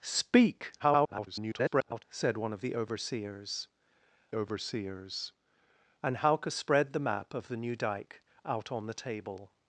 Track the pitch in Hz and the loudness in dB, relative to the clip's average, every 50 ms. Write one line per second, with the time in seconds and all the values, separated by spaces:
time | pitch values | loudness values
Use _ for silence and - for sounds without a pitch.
0 | - - - - - _ - 247 240 185 - _ - - - _ - 147 147 143 | -8 -2 -2 -2 0 _ 8 8 8 8 4 _ -12 -14 -10 _ 4 6 6 6
1 | 143 - 98 101 104 98 - 107 107 110 110 - 123 139 - 139 - _ 120 110 | 4 4 0 -8 -8 -6 -8 -6 -6 -4 0 0 0 4 4 2 2 _ -8 -10
2 | - _ - - - 127 107 107 110 110 107 95 123 127 - 120 113 98 117 104 | -10 _ -6 0 0 0 0 0 -2 -4 -4 -4 -4 -4 -2 -2 -2 -2 -4 -6
3 | - - 123 113 104 101 101 101 101 101 - - - _ _ _ _ _ _ _ | -4 -6 -6 -6 -6 -6 -8 -10 -10 -10 -10 -10 -10 _ _ _ _ _ _ _
4 | _ _ _ _ _ _ - 113 107 101 107 98 - - - 113 98 95 95 95 | _ _ _ _ _ _ -4 -4 -2 -2 -4 -4 -4 -6 -4 -4 -4 -6 -8 -10
5 | 95 95 - - - - _ _ _ _ _ _ _ _ _ _ _ _ _ _ | -10 -10 -8 -8 -8 -10 _ _ _ _ _ _ _ _ _ _ _ _ _ _
6 | - 135 127 113 - 151 156 151 - 165 - - - - 147 143 147 139 139 156 | -2 -2 0 4 4 4 4 4 0 -4 -6 -4 0 4 4 4 4 4 -2 -2
7 | 143 123 104 101 98 _ - 123 117 - 123 113 117 120 120 117 123 110 101 98 | 0 0 -2 -2 -4 _ -8 -8 -6 -6 -6 -4 -2 -4 -2 -2 -2 -2 -2 -4
8 | - _ - - _ _ _ _ _ - 127 110 104 - 131 113 104 110 110 - | -8 _ -18 -20 _ _ _ _ _ -4 -4 -4 -4 -4 -6 -6 -4 -6 -8 -8
9 | - 131 110 107 98 107 98 95 101 98 _ _ _ | -8 -6 -8 -6 -8 -10 -12 -12 -14 -18 _ _ _